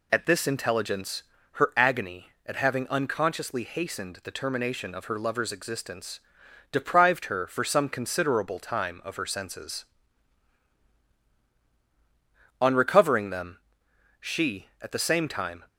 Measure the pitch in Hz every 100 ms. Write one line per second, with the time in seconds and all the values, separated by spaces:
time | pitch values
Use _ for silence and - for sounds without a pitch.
0 | _ 113 - 170 - 135 120 113 107 98
1 | 92 - _ _ _ - 143 - 131 127
2 | 95 90 - _ - - 135 131 131 135
3 | 135 - 160 156 151 127 104 - 170 -
4 | 92 87 - - 135 127 123 123 98 90
5 | - 107 113 113 107 101 - 113 - 90
6 | - - _ _ - - _ 135 - 175
7 | 180 175 - 98 87 - 120 147 139 -
8 | 120 - 147 117 95 90 - 117 90 87
9 | 98 98 92 101 95 - 76 - - _
10 | _ _ _ _ _ _ _ _ _ _
11 | _ _ _ _ _ _ _ _ _ _
12 | _ _ _ _ - _ 127 131 127 185
13 | 160 117 101 92 87 87 _ _ _ _
14 | _ _ - - 156 98 - _ - 120
15 | - 165 156 - 90 87 -